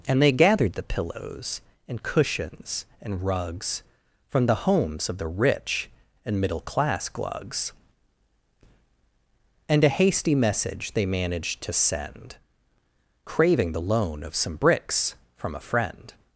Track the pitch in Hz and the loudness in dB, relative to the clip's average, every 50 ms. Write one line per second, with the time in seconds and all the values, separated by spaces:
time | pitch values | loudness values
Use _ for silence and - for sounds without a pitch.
0 | - - 135 131 147 147 127 127 156 190 220 202 127 92 - 98 - - - - | -2 2 2 4 6 4 6 6 6 6 6 4 2 0 0 -4 -8 -4 -4 -4
1 | 87 82 - - 101 101 92 - 120 - - - - - _ _ _ - 123 113 | -4 -4 -6 -8 -10 -10 -10 -10 -10 -10 -10 -12 -14 -20 _ _ _ -10 -10 -8
2 | - - - 165 147 - - - 82 78 - - - - - - - _ - _ | -8 0 2 2 2 2 0 -6 -6 -8 -8 -16 -12 -10 -10 -10 -10 _ -20 _
3 | - 107 98 90 92 95 95 92 90 85 85 101 - - - - - _ _ _ | -8 -6 -6 -2 -2 0 0 0 -2 -4 -6 -8 -6 -8 -8 -8 -10 _ _ _
4 | _ _ _ _ _ _ - 135 123 117 113 - - 185 196 175 110 78 78 - | _ _ _ _ _ _ 0 2 4 4 2 2 4 4 4 4 2 0 -2 -6
5 | - - 92 95 82 80 82 92 117 135 - - - - - - - - - _ | -6 -6 -4 -4 -4 -4 0 2 2 2 2 2 -2 -6 -6 -6 -6 -8 -18 _
6 | _ _ _ _ _ - 104 98 95 92 82 78 - - - 127 147 151 101 - | _ _ _ _ _ -2 0 0 0 0 -2 -4 -8 -2 0 0 2 2 0 -2
7 | - - - - - 50 - - - - - - - - - _ _ _ _ _ | -6 -8 -8 -8 -6 -6 -6 -8 -10 -8 -8 -8 -8 -8 -12 _ _ _ _ _
8 | _ _ _ _ _ _ _ _ _ _ _ _ - - _ _ _ _ _ _ | _ _ _ _ _ _ _ _ _ _ _ _ -20 -20 _ _ _ _ _ _
9 | _ _ _ _ _ _ _ _ _ _ _ _ _ - 151 151 147 143 - - | _ _ _ _ _ _ _ _ _ _ _ _ _ 2 4 6 6 4 6 4
10 | 190 - 131 - - 170 147 139 120 107 98 - - - 85 90 - - - 113 | 2 2 2 0 0 2 2 4 4 2 2 0 -4 -6 -6 -6 -10 -4 -2 -2
11 | 101 92 95 92 90 87 90 85 80 - - _ - - - - - - 92 78 | 0 0 0 -2 -2 -2 -2 -4 -4 -6 -8 _ -8 -4 -2 0 0 0 0 -4
12 | 71 69 - - 123 123 - - _ _ _ _ _ _ _ _ _ _ _ _ | -6 -10 -12 -16 -18 -18 -20 -20 _ _ _ _ _ _ _ _ _ _ _ _
13 | _ _ _ _ _ - - - 160 180 175 127 95 82 80 82 85 95 107 117 | _ _ _ _ _ -4 2 4 4 6 6 4 2 0 -2 -4 0 0 2 2
14 | 104 82 78 76 80 78 - - - 95 78 76 131 160 156 - - - - - | 2 -2 -4 -8 -10 -8 -4 -4 -4 -4 -4 2 4 4 4 2 -2 -6 -4 -4
15 | - - - _ _ _ _ _ - 92 73 69 - - - 120 113 85 - - | -4 -4 -8 _ _ _ _ _ -8 -6 -6 -8 -8 -2 -2 -2 -2 -2 -6 -12
16 | 90 - - _ _ _ _ | -20 -20 -20 _ _ _ _